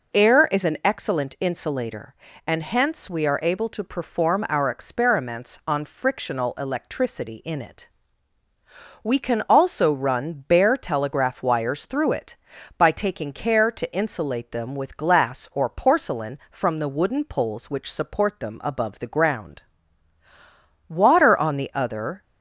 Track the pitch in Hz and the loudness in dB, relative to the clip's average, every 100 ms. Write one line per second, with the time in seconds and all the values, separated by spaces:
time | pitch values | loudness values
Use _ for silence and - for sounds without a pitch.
0 | _ 202 214 262 320 190 170 151 190 - | _ 4 6 6 4 2 0 0 -2 -2
1 | - 170 135 - 185 170 160 135 117 107 | -2 -2 -2 -4 -4 -2 -4 -4 -6 -8
2 | 110 _ - - - 165 160 247 294 320 | -14 _ -20 -12 -4 -4 -2 0 0 -2
3 | - 170 147 143 170 185 220 - 175 - | -6 -2 0 0 0 -2 -4 -6 -8 -8
4 | - - 165 190 - 147 135 123 - - | -6 0 0 0 0 0 0 -2 -6 0
5 | 247 190 123 117 127 - - 147 151 - | 2 2 -2 -8 -8 -8 -2 -2 -4 -2
6 | 254 - - 131 123 - 135 127 _ - | -4 -2 -6 -2 -2 -4 -6 -6 _ -4
7 | 254 - 113 110 156 160 202 - - _ | -4 -2 -8 -10 -8 -8 -8 -14 -18 _
8 | _ _ _ _ _ _ _ - - - | _ _ _ _ _ _ _ -20 -20 -10
9 | 208 269 - 220 - 240 349 - 165 139 | -2 -2 0 -2 4 4 4 2 0 2
10 | 135 127 147 147 - 175 202 262 - 147 | 0 0 -2 -10 2 4 4 2 0 -2
11 | 143 139 127 - 127 117 113 147 - 277 | 0 0 0 0 0 2 0 -4 -4 -2
12 | 302 147 - - _ - - _ 165 156 | 0 -2 -6 -18 _ -20 -20 _ 4 4
13 | 190 - 143 - 233 220 226 233 - 185 | -4 -4 -8 -4 0 2 2 0 -4 -4
14 | 214 - 147 123 120 117 117 139 135 - | -4 -2 -2 -4 -6 -8 -6 -6 -8 -4
15 | 160 175 120 127 - - 127 - 262 311 | 4 4 4 -4 -8 -2 -2 2 2 2
16 | - 123 110 139 - - 185 156 147 139 | 0 -6 -6 -12 -18 -4 -2 0 -4 0
17 | 190 269 294 - 113 107 - 139 - - | 0 0 -4 -2 -2 -4 -6 -6 -4 -4
18 | 151 - 208 - 110 107 139 131 110 - | -4 0 -2 -2 -10 -6 -6 -4 -4 -4
19 | 120 147 160 123 87 71 _ _ _ _ | -6 0 0 0 -10 -20 _ _ _ _
20 | _ _ _ - - _ _ _ _ 160 | _ _ _ -20 -20 _ _ _ _ 4
21 | 214 339 277 - 156 143 139 139 123 107 | 6 8 6 4 2 -2 -4 -2 -2 -2
22 | 113 190 _ _ | -6 -8 _ _